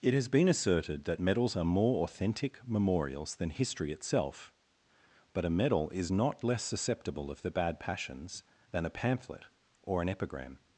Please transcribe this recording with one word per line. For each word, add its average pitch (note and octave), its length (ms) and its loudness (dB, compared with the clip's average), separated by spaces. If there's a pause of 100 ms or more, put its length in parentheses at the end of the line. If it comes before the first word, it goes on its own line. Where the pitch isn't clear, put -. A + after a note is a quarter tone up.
It B2 140 4
has C3 120 2
been D3+ 200 6
asserted E2 560 2
that E2+ 160 -2
medals G2+ 360 2
are F2+ 80 2
more F#2 400 4
authentic G#2+ 640 -4
memorials F2 680 0
than E2+ 160 -2
history D#2+ 400 -4
itself; D2+ 600 -2 (800)
but F2 140 -2
a E2+ 60 0
medal F2 400 2
is F2 200 -2
not G#2 360 0
less A#2+ 180 0
susceptible D2 720 -6
of - 100 -12
the F2+ 80 -2
bad E2+ 300 0
passions E2 640 -8 (260)
than E2+ 140 -2
a D#2+ 60 -2
pamphlet - 560 -4 (360)
or F#2 180 0
an F2 80 0
epigram. C2+ 520 -6 (160)